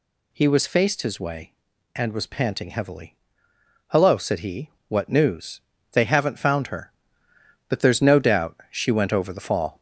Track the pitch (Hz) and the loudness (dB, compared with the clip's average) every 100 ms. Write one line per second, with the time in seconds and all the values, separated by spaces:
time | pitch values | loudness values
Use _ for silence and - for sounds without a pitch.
0 | _ _ _ _ 147 139 - 180 196 - | _ _ _ _ 2 2 2 0 0 -2
1 | 117 - 87 80 82 _ _ _ _ - | -8 -6 -8 -10 -14 _ _ _ _ -6
2 | 117 107 - - 120 98 98 117 95 85 | -6 -6 -8 -4 -4 -4 -8 -8 -8 -12
3 | 87 _ _ _ _ _ _ _ _ 156 | -16 _ _ _ _ _ _ _ _ 4
4 | 185 110 - 92 98 90 147 _ _ 107 | 4 4 -2 -4 -4 -8 -12 _ _ -4
5 | 98 127 151 82 - - _ _ _ 127 | 0 2 2 -2 -12 -20 _ _ _ -2
6 | 117 143 143 110 143 143 127 82 - _ | 2 2 0 -2 0 0 -4 -10 -12 _
7 | _ _ _ _ _ _ _ - 131 117 | _ _ _ _ _ _ _ 2 2 4
8 | 139 143 123 98 82 - _ - - 107 | 4 6 4 2 -2 -10 _ -6 0 0
9 | 98 104 92 92 - 98 78 _ | 2 0 -2 -10 -4 -4 -4 _